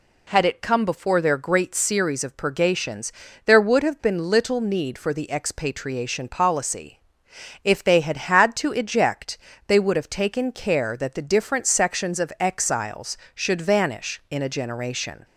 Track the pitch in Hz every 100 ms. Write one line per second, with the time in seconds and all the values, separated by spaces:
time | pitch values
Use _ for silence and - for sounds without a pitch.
0 | _ _ - 196 180 - - 233 202 156
1 | 196 180 160 139 165 180 180 - - 208
2 | 175 139 135 - 151 135 175 185 - 104
3 | - - - - - 220 208 254 294 294
4 | 220 185 165 220 233 247 214 196 139 113
5 | 160 147 - 147 - - 147 - 139 127
6 | 127 - 127 - 180 156 - 98 76 _
7 | _ _ _ - - - 202 190 - 175
8 | 156 143 - 185 226 - 294 220 214 233
9 | 143 101 - - - - - 202 196 160
10 | - - 202 254 254 - 208 156 113 123
11 | 135 - 143 202 - 262 - - 180 -
12 | 185 175 170 - 185 - - 120 107 -
13 | - - - - - 180 165 208 175 107
14 | - - _ 143 135 143 120 120 123 127
15 | - 71 -